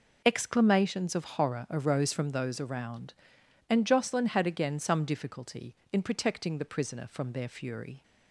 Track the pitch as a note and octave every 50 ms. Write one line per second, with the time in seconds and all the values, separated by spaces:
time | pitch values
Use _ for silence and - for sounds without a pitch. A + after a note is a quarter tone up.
0 | _ _ _ _ _ A#3+ A#3 - - - - A#3+ A3+ G#3+ G3 F#3+ G3+ F#3 - F#3+
1 | F#3 E3 - F3 D3+ - - - D3+ C3+ A#2+ A#2+ B2 _ - D#3 C3+ D3+ C#3+ C#3
2 | C#3+ C#3 - - D3 D3 C3+ C3 B2+ B2+ A#2+ - C#3+ B2 C3+ B2 A#2+ A#2 A#2 A#2
3 | B2 C3 - _ - - - _ _ _ _ _ _ _ A3 A#3 A3 - B3+ C4
4 | B3 - - B3 B3 A3 - G3+ F3 F3+ E3 - D#3+ C#3+ D3 C#3+ - - E3+ D#3+
5 | D3+ C#3+ D3+ - - - - C#3+ B2 - - - A#2 A#2+ - _ _ _ - G3
6 | F#3 - A3+ - - A3+ - - - F3 D#3+ C#3+ D3 _ - - C#3 - - A#2+
7 | A#2 A#2 - - C#3+ B2 A#2+ C3 B2 A#2+ - - - B2+ A#2 A2 A2+ A#2 C3 C3+
8 | _ _ _ _ _ _